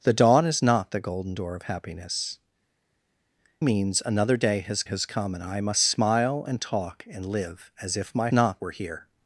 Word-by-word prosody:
The 125 -3 +5
dawn 125 +7 +7
is 155 -4 +1
not 120 -5 +4
the 105 - -4
golden 95 0 -7
door 90 -2 -7
of 90 - -13
happiness. - - -6 1.2
Means 100 - +1
another 115 +2 +2
day 105 -3 +1
has 100 +3 -3
has 100 -1 -4
come 100 -4 -4
and 90 -1 -9
I 95 +3 -6
must 105 0 +3
smile 120 +6 +3
and 125 -3 -4
talk - - -5
and 95 - -11
live 95 -3 -6
as 95 +1 -3
if 100 - -6
my 115 +1 0
not 120 -5 +4
were - - -7
here. - - -10
105 Hz, 190 wpm, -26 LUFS, 95-120 Hz, 1.2 s, dawn